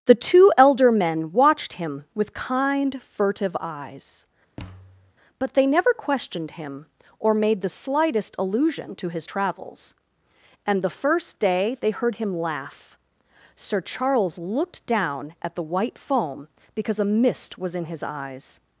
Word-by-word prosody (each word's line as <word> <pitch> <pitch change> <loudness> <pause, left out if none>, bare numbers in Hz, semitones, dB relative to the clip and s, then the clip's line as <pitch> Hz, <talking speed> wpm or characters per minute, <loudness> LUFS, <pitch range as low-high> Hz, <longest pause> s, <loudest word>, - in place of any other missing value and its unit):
The 245 - +11
two 370 +8 +8
elder 260 -1 +8
men 165 -7 0
watched 290 - +4
him 150 -5 -8
with 210 -1 -2
kind, 270 +1 -1
furtive 200 -2 -2
eyes, 145 -4 -11 1.1
but 265 0 -4
they 270 0 +4
never 355 - +4
questioned 215 - -4
him, 145 -2 -12 0.3
or 220 0 +3
made 215 -2 +1
the 190 - -2
slightest 275 - -1
allusion 230 +12 -1
to 180 - -6
his 165 -2 -7
travels. 195 -3 -5 0.7
And 200 -2 +1
the 190 - 0
first 320 - -1
day 195 +4 +1
they 215 - +1
heard 235 +1 -2
him 200 -6 -4
laugh 165 -2 -7 0.6
Sir 200 -3 -4
Charles 245 -6 -1
looked 240 - -5
down 160 - -2
at 170 -1 -7
the 175 - -4
white 185 +8 -3
foam 155 - -3 0.3
because 215 -1 -4
a 205 - +2
mist 225 +5 0
was 180 -1 -6
in 175 -2 -4
his 160 -2 -10
eyes. 135 -2 -9
205 Hz, 145 wpm, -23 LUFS, 170-260 Hz, 1.1 s, The